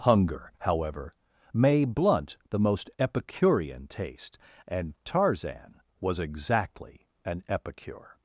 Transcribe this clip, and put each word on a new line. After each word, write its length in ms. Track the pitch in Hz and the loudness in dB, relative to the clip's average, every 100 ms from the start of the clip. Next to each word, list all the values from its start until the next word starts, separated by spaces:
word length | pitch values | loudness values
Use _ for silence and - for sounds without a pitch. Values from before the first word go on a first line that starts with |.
Hunger, 500 | 127 107 87 71 - _ | 6 6 4 0 -12 _
however, 520 | - 82 78 76 69 _ _ _ _ | -2 0 -2 -6 -12 _ _ _ _
may 320 | 113 135 147 | 2 4 4
blunt 520 | 139 113 196 107 71 - _ | 2 2 2 2 -2 -16 _
the 80 | 104 | 2
most 300 | 104 101 - - | 2 2 -4 -4
epicurean 880 | 131 - - - 190 127 73 64 69 | -2 -2 -8 2 2 4 -2 -10 -12
taste, 500 | - 85 62 - _ - - - | -8 -8 -8 -20 _ -20 -20 -6
and 280 | 90 82 - | -4 -4 -10
Tarzan 760 | - 180 196 92 78 - - _ _ _ | -4 0 0 0 -6 -10 -18 _ _ _
was 200 | 92 90 | -4 -2
exactly 880 | 80 76 73 113 - - - - _ _ | -4 -6 0 0 0 -12 -20 -20 _ _
an 180 | - 87 - | -8 -8 -4
epicure. 640 | 95 - - - 60 - - | -4 -4 -12 -14 -14 -18 -20